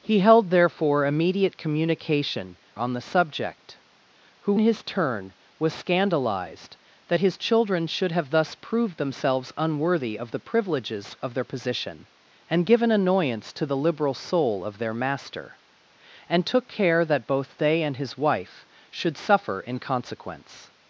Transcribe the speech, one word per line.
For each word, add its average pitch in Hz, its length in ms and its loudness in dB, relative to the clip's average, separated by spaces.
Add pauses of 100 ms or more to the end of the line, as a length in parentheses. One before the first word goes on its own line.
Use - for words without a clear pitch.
He 214 160 2
held 220 300 8
therefore 160 560 4
immediate 175 520 2
communication 151 1000 -2 (180)
on 123 160 -4
the 123 80 -4
subject, 143 800 -4 (600)
who 202 200 0
his 220 240 2
turn 113 520 -4 (240)
was 156 160 0
scandalized 127 1040 -2 (300)
that 165 120 0
his 180 180 2
children 196 520 0
should 185 240 -2
have 156 180 -2
thus 160 240 0
proved 226 420 -4
themselves 131 600 -2
unworthy 151 600 0
of 117 140 -10
the 131 80 -6
privileges 143 840 -4
of 123 140 -6
their 127 100 -2
position, 117 600 -6 (420)
and 170 160 2
given 226 280 4
annoyance 180 580 0
to - 160 -4
the 135 100 -2
liberal 143 380 0
soul 120 480 0
of 104 160 -8
their 113 140 -2
master, 123 680 -6 (680)
and 175 180 0
took 254 220 0
care 170 360 2
that 147 220 0
both 139 300 -2
they 160 260 2
and 139 140 -4
his 135 200 -8
wife 127 480 -2 (240)
should - 280 -6
suffer 110 420 0
in 123 220 -8
consequence. - 920 -8 (180)